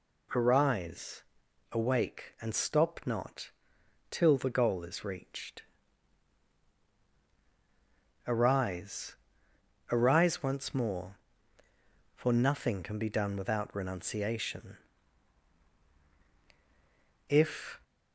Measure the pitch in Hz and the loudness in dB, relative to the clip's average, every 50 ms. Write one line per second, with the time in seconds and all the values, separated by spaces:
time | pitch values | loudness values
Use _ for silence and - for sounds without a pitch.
0 | _ _ _ _ _ _ - 127 117 120 123 139 147 139 123 98 87 85 82 - | _ _ _ _ _ _ -2 2 4 6 6 6 4 4 0 -2 -4 -8 -10 -12
1 | - - - - _ _ _ _ _ _ _ _ _ _ - 117 113 123 131 123 | -14 -14 -16 -18 _ _ _ _ _ _ _ _ _ _ -4 -2 0 2 2 2
2 | 104 - - - - - _ _ 113 113 104 - - - - 147 160 170 - - | 0 -2 -4 -14 -18 -18 _ _ -8 -4 -4 -4 -4 0 2 2 2 2 0 -8
3 | - 127 113 98 - - _ - - - _ _ _ _ _ _ _ _ _ _ | -4 -4 -4 -4 -4 -8 _ -14 -16 -16 _ _ _ _ _ _ _ _ _ _
4 | _ _ - - 175 160 143 131 - 131 117 - 120 113 98 90 85 87 - - | _ _ -2 2 4 4 6 4 2 -2 2 2 2 2 2 0 -6 -8 -10 -8
5 | - 101 95 92 - _ - - - - _ - - _ _ _ _ _ _ _ | -6 -6 -6 -6 -10 _ -14 -14 -14 -12 _ -18 -20 _ _ _ _ _ _ _
6 | _ _ _ _ _ _ _ _ _ _ _ _ _ _ _ _ _ _ _ _ | _ _ _ _ _ _ _ _ _ _ _ _ _ _ _ _ _ _ _ _
7 | _ _ _ _ _ _ _ _ _ _ _ _ _ _ _ _ _ _ _ _ | _ _ _ _ _ _ _ _ _ _ _ _ _ _ _ _ _ _ _ _
8 | _ _ _ _ _ 120 120 117 120 123 135 135 123 101 90 90 98 104 - - | _ _ _ _ _ -2 2 4 4 4 6 4 2 0 -2 -4 -8 -10 -12 -12
9 | - - - _ _ _ _ _ _ _ _ _ _ _ _ _ _ - 127 120 | -12 -12 -16 _ _ _ _ _ _ _ _ _ _ _ _ _ _ -2 0 2
10 | 120 127 143 160 175 175 - - - 135 135 135 - - - 131 120 110 95 90 | 4 6 6 6 4 4 0 -2 -2 -4 -2 -4 -6 -4 -2 -2 0 0 -2 -4
11 | 90 95 98 _ _ _ _ _ _ _ _ - _ _ _ _ _ _ _ _ | -6 -10 -14 _ _ _ _ _ _ _ _ -20 _ _ _ _ _ _ _ _
12 | _ _ _ - - 127 120 120 123 135 143 - - 135 104 95 90 - 107 107 | _ _ _ -4 0 2 4 4 4 2 0 0 -2 -2 -2 -2 -4 -6 -4 -4
13 | 110 110 - 110 104 101 98 98 95 120 110 107 104 - - 101 92 92 95 90 | -4 -2 0 0 0 0 -2 -4 -2 -2 -2 -2 -2 -4 -4 -6 -4 -4 -6 -6
14 | - - - 107 101 107 117 110 - - - 101 - 98 98 - _ _ _ _ | -6 -6 -4 -2 -2 -2 -2 -4 -6 -6 -8 -10 -14 -14 -18 -18 _ _ _ _
15 | _ _ _ _ _ _ _ _ _ _ _ _ _ _ _ _ _ _ _ _ | _ _ _ _ _ _ _ _ _ _ _ _ _ _ _ _ _ _ _ _
16 | _ _ _ _ _ _ _ _ _ _ - _ _ _ _ _ _ _ _ _ | _ _ _ _ _ _ _ _ _ _ -20 _ _ _ _ _ _ _ _ _
17 | _ _ _ _ _ - 143 147 156 - - - - - - - _ _ _ _ | _ _ _ _ _ 2 4 4 4 4 0 -12 -12 -14 -16 -16 _ _ _ _
18 | _ _ | _ _